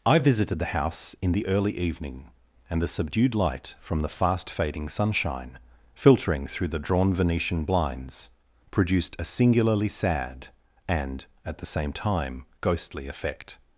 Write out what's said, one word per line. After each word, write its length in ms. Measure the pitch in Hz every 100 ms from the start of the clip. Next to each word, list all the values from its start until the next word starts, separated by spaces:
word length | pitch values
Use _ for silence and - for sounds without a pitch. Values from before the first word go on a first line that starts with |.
I 140 | - 151
visited 400 | 139 113 107 82
the 160 | 80
house 420 | 78 78 - - -
in 100 | 92
the 140 | 87
early 320 | - 98 101 -
evening, 540 | 87 76 71 65 69 _ _ _ _
and 100 | 82
the 60 | 82
subdued 480 | - 80 110 127
light 400 | 110 87 65 - -
from 200 | - 78
the 100 | 76
fast 400 | - 90 92 -
fading 400 | - 78 73 76
sunshine, 720 | - 107 101 80 65 64 - - - _
filtering 540 | - 139 120 - 73 67
through 220 | - 87
the 100 | 78
drawn 340 | 73 92 95
Venetian 520 | 92 90 85 - 85
blinds, 680 | 78 92 73 64 64 - - _ _ _ _
produced 440 | - 90 92 - -
a 60 |
singularly 640 | 85 - 123 117 113 107 104
sad, 580 | - 98 76 64 64 - _ _ _ -
and, 380 | 85 67 67 - _
at 120 | 92 80
the 100 | -
same 240 | 82 76
time, 540 | - 107 92 67 65 - _
ghostly 480 | 98 85 - 76 69
effect. 500 | - 78 65 - - _